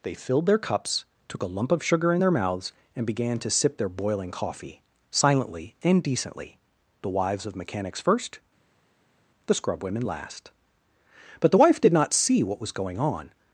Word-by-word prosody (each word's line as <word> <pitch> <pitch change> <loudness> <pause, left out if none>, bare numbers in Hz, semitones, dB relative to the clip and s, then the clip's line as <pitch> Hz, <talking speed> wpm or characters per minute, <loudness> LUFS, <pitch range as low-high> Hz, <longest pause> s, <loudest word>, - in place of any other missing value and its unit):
They - - -6
filled 140 +7 -1
their 205 +1 +6
cups, 105 - -2 0.2
took - - -9
a 95 -3 -6
lump 110 +7 -4
of 170 -3 +2
sugar 170 0 +3
in 175 +2 +2
their 190 0 +4
mouths 95 - -1 0.2
and 120 -3 -4
began 120 +1 -3
to 115 -2 -6
sip 145 +7 +3
their 100 - -2
boiling 95 0 -4
coffee, - - -9 0.3
silently 115 - +1
and 180 +1 +4
decently, 130 -4 -5 0.4
the 100 - -6
wives 95 +2 -2
of 105 -3 -9
mechanics 95 +1 -8
first, - - 0 1.1
the - - +3
scrub - - -4
women 105 +6 -4
last. 115 - -9 0.9
But 165 - +4
the 190 - +8
wife 310 +6 +7
did - - +7
not 150 -3 +3
see 255 -2 +5
what 100 - -5
was 110 -2 -6
going 95 -2 -6
on. - - -3
115 Hz, 180 wpm, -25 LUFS, 95-160 Hz, 1.1 s, the